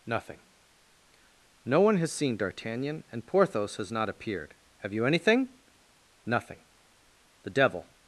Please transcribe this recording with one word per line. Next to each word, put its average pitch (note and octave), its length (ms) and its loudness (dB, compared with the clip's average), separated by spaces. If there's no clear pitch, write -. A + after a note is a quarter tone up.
"Nothing. A2 320 -6
No C3 160 2
one G#3 180 6
has E3 140 0
seen B2+ 260 -2
D'Artagnan A#2 720 -6
and A#2 160 -10
Porthos A2+ 480 2
has G#2 160 -8
not A2 180 -2
appeared. F#2 460 -8
Have G2+ 160 -8
you A2 120 0
anything?" A3 440 2
"Nothing." - 380 -4
"The G2+ 80 -10
devil F#2+ 400 2